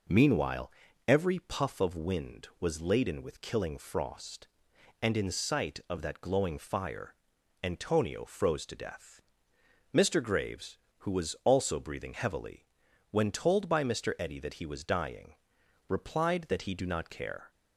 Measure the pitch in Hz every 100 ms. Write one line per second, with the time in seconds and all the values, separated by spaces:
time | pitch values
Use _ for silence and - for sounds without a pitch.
0 | - 92 147 92 67 64 62 - - _
1 | - 147 180 185 - - 139 - 92 85
2 | 80 92 64 57 - _ 87 78 85 113
3 | 120 71 65 - - 117 85 71 - -
4 | 67 62 - - - _ _ _ - _
5 | 113 110 98 - - 147 87 - - 85
6 | 78 - 87 95 92 78 - 104 90 50
7 | 50 _ _ _ _ _ 90 87 - 165
8 | 101 57 58 - 92 73 - - - -
9 | - - _ _ _ _ _ _ _ 147
10 | 196 175 113 90 60 57 - - _ _
11 | - 92 80 - 117 135 - 73 67 69
12 | 65 67 113 73 55 50 _ _ _ _
13 | _ 104 104 - 170 196 185 156 131 107
14 | - - 85 71 69 - 80 71 78 92
15 | 71 53 50 - _ _ _ _ _ 95
16 | - 156 165 180 165 90 - 92 92 85
17 | - - 52 50 - _ _